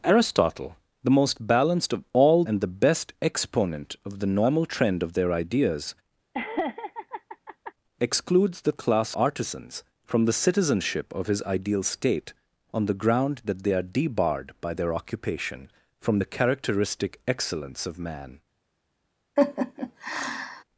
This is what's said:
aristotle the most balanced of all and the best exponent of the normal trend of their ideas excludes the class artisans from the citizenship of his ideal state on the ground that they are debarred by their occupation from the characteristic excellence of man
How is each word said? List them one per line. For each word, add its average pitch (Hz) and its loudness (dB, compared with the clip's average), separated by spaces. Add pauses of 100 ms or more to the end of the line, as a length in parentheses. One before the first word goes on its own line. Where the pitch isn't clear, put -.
aristotle 107 2 (260)
the 123 4
most 135 4
balanced 143 2
of 98 -4
all 156 6
and 107 0
the 92 -2
best 139 2
exponent 90 -2 (100)
of 98 -10
the 101 -2
normal 120 2
trend 95 0
of 85 -4
their 90 2
ideas 85 -2 (2000)
excludes 180 0
the 156 2
class 113 0
artisans 85 -4 (220)
from 113 2
the 113 2
citizenship 147 0
of 92 -4
his 101 -2
ideal 95 -2
state - -2 (400)
on 107 0
the 101 0
ground 120 0
that 95 -4
they 98 2
are 92 2
debarred 92 -2 (100)
by 85 -4
their 85 -2
occupation 80 -8 (300)
from 104 2
the 95 0
characteristic 110 0
excellence 76 -4
of 82 -10
man 73 -10 (2500)